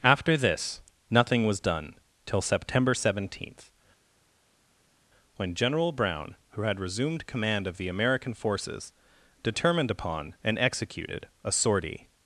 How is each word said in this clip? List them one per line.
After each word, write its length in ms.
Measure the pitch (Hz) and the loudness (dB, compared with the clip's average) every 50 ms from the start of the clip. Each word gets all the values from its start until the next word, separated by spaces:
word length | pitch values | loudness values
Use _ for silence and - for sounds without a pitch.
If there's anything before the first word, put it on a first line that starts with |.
| - | 8
After 320 | 127 139 - - 170 160 | 8 6 6 6 2 2
this 460 | 147 131 101 80 - - - - - - - _ _ _ _ | 4 4 2 2 2 -4 -8 -8 -12 -16 -20 _ _ _ _
nothing 340 | 113 120 120 - 127 117 113 | 6 6 6 6 4 2 4
was 140 | 107 101 95 | 2 0 2
done 340 | - 92 85 78 78 - - - _ _ _ _ _ | 0 0 -2 -2 -4 -10 -16 -20 _ _ _ _ _
till 140 | - - 98 | -2 -2 -2
September 540 | - - 104 95 - - - 131 127 127 123 | 2 2 0 0 0 0 0 2 2 4 2
seventeenth, 760 | - - 110 98 104 98 92 - - - - - - - - _ _ _ _ _ _ _ _ _ _ _ _ _ _ _ _ _ _ _ _ _ _ _ _ _ _ _ _ _ _ _ _ _ | 2 2 0 0 0 -6 -6 -8 -12 -14 -14 -14 -20 -20 -20 _ _ _ _ _ _ _ _ _ _ _ _ _ _ _ _ _ _ _ _ _ _ _ _ _ _ _ _ _ _ _ _ _
when 180 | - 98 90 85 | -6 -4 -4 0
General 360 | - 120 123 147 160 170 170 | 0 0 2 2 0 0 -2
Brown, 440 | 151 123 110 95 82 76 - - 98 _ _ _ | 0 0 0 0 0 -4 -8 -10 -14 _ _ _
who 100 | - 107 | -8 -4
had 180 | 104 110 98 95 | -2 -2 -2 -2
resumed 460 | 95 90 92 110 131 156 165 156 - | -4 -6 -2 -2 -2 -2 -4 -6 -8
command 420 | - - 120 107 110 107 104 95 | -8 -4 -2 0 0 0 0 -2
of 120 | 95 82 - | -4 -6 -4
the 100 | 92 92 | -6 -4
American 460 | 90 98 113 123 131 127 - 127 110 | -2 0 0 0 0 -2 -4 -8 -10
forces, 580 | - - 110 101 95 - - - 101 - - _ _ _ _ _ _ _ _ _ _ | -4 -2 -2 -2 -2 -4 -8 -10 -10 -12 -16 _ _ _ _ _ _ _ _ _ _
determined 480 | - 117 107 - - 170 170 170 143 110 | -4 -4 -2 2 2 2 2 2 0 0
upon 440 | 101 - - 90 80 78 73 78 - _ | -2 -2 -2 -4 -4 -4 -6 -8 -14 _
and 160 | - 110 110 - | -2 -2 0 2
executed 680 | 123 131 - - 117 - - - - - - - - - _ _ | 0 0 0 -2 -6 -6 -6 -10 -8 -8 -10 -10 -10 -14 _ _
a 80 | - 107 | -6 -4
sortie. 580 | - - - 117 104 95 85 82 80 - - _ _ _ _ | -2 0 2 2 2 2 0 -4 -10 -12 -16 _ _ _ _